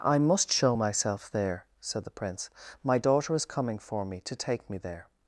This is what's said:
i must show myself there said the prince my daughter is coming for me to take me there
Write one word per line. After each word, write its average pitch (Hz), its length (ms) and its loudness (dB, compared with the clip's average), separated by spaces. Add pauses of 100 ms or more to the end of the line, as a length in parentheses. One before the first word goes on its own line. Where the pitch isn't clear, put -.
i 143 140 4
must 156 340 4
show 123 240 4
myself 107 560 -2
there 95 360 -2 (160)
said - 240 -6
the - 60 -10
prince - 380 -8 (340)
my 127 140 2
daughter 139 380 2
is 151 100 -2
coming 117 340 -4
for 104 260 -4
me 92 160 -8
to - 140 -10
take - 340 -6
me 98 80 -6
there 85 320 -10 (180)